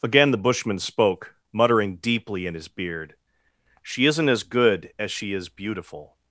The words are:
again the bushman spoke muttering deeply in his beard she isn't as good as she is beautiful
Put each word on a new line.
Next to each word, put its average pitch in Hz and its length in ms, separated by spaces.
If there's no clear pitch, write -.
again 139 280
the 120 60
bushman 107 420
spoke - 560
muttering 107 440
deeply 101 500
in 85 80
his 80 120
beard 82 480
she - 220
isn't 151 240
as 110 140
good 113 540
as 104 140
she 101 220
is 92 140
beautiful 95 680